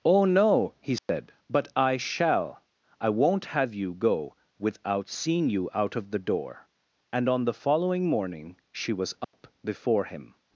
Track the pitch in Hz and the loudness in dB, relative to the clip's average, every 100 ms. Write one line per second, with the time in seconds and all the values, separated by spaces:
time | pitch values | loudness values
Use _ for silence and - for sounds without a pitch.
0 | 156 196 196 180 214 156 92 _ - 117 | 4 4 6 4 6 4 2 _ -6 -4
1 | - 80 - _ _ 143 135 135 131 131 | -2 -6 -6 _ _ -2 0 0 2 0
2 | - - 170 117 80 - _ _ _ _ | -4 -2 2 2 0 -10 _ _ _ _
3 | 110 107 147 190 - 151 127 104 95 87 | -2 2 2 2 -2 -2 -2 -2 -6 0
4 | 110 90 71 _ _ _ 104 - 101 101 | 0 0 -4 _ _ _ -4 -4 -4 -2
5 | 98 - 160 170 147 101 90 101 104 120 | -4 -6 -2 0 0 0 -2 -2 -2 -4
6 | 101 104 92 90 67 - _ _ _ _ | -4 -4 -2 -2 -2 -14 _ _ _ _
7 | _ 123 123 127 120 - 143 156 180 180 | _ -2 0 2 0 -2 0 2 2 0
8 | 180 120 92 82 80 90 _ - - 98 | 0 0 -2 -8 -14 -18 _ -8 -4 -2
9 | 92 - - _ - _ 110 98 127 110 | -4 -6 -12 _ -20 _ -8 -4 0 0
10 | 95 82 58 _ _ | 0 -10 -16 _ _